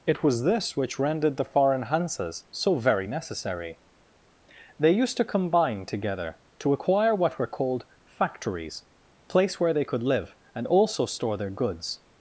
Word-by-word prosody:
It 160 -1 +1
was 125 -6 +3
this 205 +3 +1
which 135 -2 -2
rendered 150 0 +1
the 135 - 0
foreign 135 -2 +3
hansas 155 - -3
so - - +1
very 110 -6 +2
necessary. 95 - -6 1.0
They 155 +2 +6
used 245 +5 +2
to 240 - +3
combine 170 - +1
together 95 -6 -5 0.2
to 140 - +2
acquire 205 +10 +3
what 175 -5 0
were - - 0
called" 130 -3 -3 0.2
factories," 80 -3 -4 0.4
place 185 +1 +2
where 170 -2 +3
they 150 -2 +1
could 125 -4 -3
live 130 0 0 0.2
and 120 - -5
also 210 +5 +4
store 110 -4 -3
their 100 -1 -5
goods. 90 -3 -4
140 Hz, 155 wpm, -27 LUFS, 110-170 Hz, 1.0 s, They